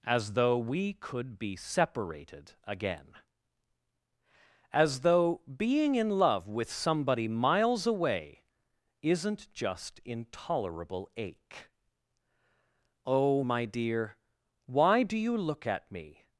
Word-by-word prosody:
"As 115 -3 0
though 120 +1 +4
we 150 +13 -2
could 125 - -9
be 100 -1 -6
separated - - -3
again. - - -6 1.6
As 150 -4 +4
though 170 0 +4 0.2
being 280 - +3
in 220 -2 +2
love 185 - +3
with 115 +2 -4
somebody 135 -8 0
miles 195 - +3
away 165 - -1 0.6
isn't 200 +6 -1
just 95 - -6
intolerable 95 -6 -6
ache. 105 -6 -12 1.3
Oh, 140 +1 +3
my 120 -3 0
dear, 115 -1 -3 0.5
why 175 - +5
do 220 0 -4
you 230 +1 0
look 155 -7 -4
at - - -3
me?" 80 -5 -14
130 Hz, 105 wpm, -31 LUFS, -, 1.6 s, why